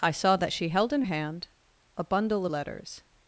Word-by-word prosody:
I 170 Hz, -, +5 dB
saw 190 Hz, +5 st, +4 dB
that 175 Hz, -2 st, -1 dB
she 170 Hz, -, -1 dB
held 200 Hz, -, +2 dB
in 285 Hz, -2 st, +2 dB
hand 160 Hz, -4 st, -4 dB, 0.5 s
a 175 Hz, -, -2 dB
bundle 200 Hz, +2 st, 0 dB
letters. 145 Hz, -2 st, -7 dB
180 Hz, 185 wpm, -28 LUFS, 160-200 Hz, 0.5 s, I